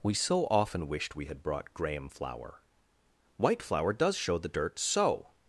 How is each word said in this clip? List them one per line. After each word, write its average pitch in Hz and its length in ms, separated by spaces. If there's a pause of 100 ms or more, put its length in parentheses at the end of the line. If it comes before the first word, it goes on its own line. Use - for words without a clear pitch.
We 104 120
so 180 340
often 104 380
wished 73 280
we 73 120
had 73 160
brought 73 320
graham 73 340
flour. 62 540 (720)
White 170 260
flour 85 300
does 170 240
show 85 220
the 82 100
dirt 78 320
so! 120 520 (160)